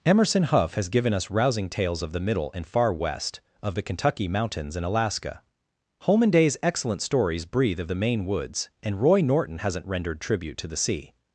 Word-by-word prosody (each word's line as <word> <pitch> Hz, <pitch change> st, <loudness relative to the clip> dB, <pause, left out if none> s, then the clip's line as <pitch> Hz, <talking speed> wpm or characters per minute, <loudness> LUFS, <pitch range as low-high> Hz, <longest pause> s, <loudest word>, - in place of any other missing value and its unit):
Emerson 195 Hz, +2 st, +5 dB
Hough 85 Hz, -, +3 dB
has 105 Hz, -3 st, -2 dB
given 120 Hz, +2 st, +2 dB
us 95 Hz, -2 st, -2 dB
rousing 110 Hz, -2 st, +1 dB
tales 85 Hz, -1 st, -2 dB
of 85 Hz, -3 st, -6 dB
the 90 Hz, -, -4 dB
Middle 105 Hz, +6 st, -2 dB
and 85 Hz, -3 st, -8 dB
Far 115 Hz, +3 st, +2 dB
West, 85 Hz, 0 st, -4 dB, 0.2 s
of -, -, -4 dB
the -, -, -3 dB
Kentucky 95 Hz, 0 st, -1 dB
mountains 90 Hz, -6 st, -3 dB
and 85 Hz, -, -4 dB
Alaska. 110 Hz, +2 st, -2 dB, 0.6 s
Holman 215 Hz, +4 st, +5 dB
Day's 160 Hz, -6 st, +6 dB
excellent 130 Hz, -, 0 dB
stories 80 Hz, 0 st, +1 dB
breathe 105 Hz, -1 st, 0 dB
of 85 Hz, -, -9 dB
the 95 Hz, -, -3 dB
Maine 110 Hz, 0 st, 0 dB
woods, 100 Hz, 0 st, -3 dB
and 105 Hz, -1 st, -4 dB
Roy 190 Hz, +8 st, +6 dB
Norton 140 Hz, -, +1 dB
hasn't 90 Hz, 0 st, -4 dB
rendered 85 Hz, -4 st, -4 dB
tribute 90 Hz, -9 st, -3 dB
to -, -, -6 dB
the -, -, -10 dB
sea. -, -, -1 dB
100 Hz, 195 wpm, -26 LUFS, 90-125 Hz, 0.6 s, Day's